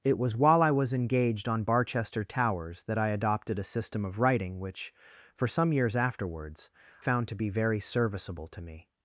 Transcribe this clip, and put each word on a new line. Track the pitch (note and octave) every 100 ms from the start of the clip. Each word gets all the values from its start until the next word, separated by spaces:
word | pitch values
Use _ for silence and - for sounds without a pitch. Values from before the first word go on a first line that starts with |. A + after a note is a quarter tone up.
It | C3+ G#2+
was | B2
while | A2+ D3 E3
I | D#3+
was | C#3 C3
engaged | B2+ A#2+ B2+ A#2+ G#2+ A#2
on | A2+
Barchester | G#2+ A#2+ A#2+ A#2+ A2 A2+
Towers | G2+ - A#2+ F#2 E2 E2+
that | - A2
I | G#2+
adopted | G#2 G#2+ G#2+ - G2
a |
system | - A#2 - A2
of | G2+ G2
writing | B2+ B2 F#2 F#2
which, | F#2+ - - _ - - - -
for |
some | B2 - E3
years | D3 A#2+
afterwards, | A#2+ B2+ - F#2 E2 D#2 D#2 - _ - -
found | - B2 A#2
to |
be | G#2 G#2+
very | G2+ A2 G#2+
serviceable | - B2 A2+ G2 - E2+ D#2+
to | -
me. | E2+ D#2+ _ _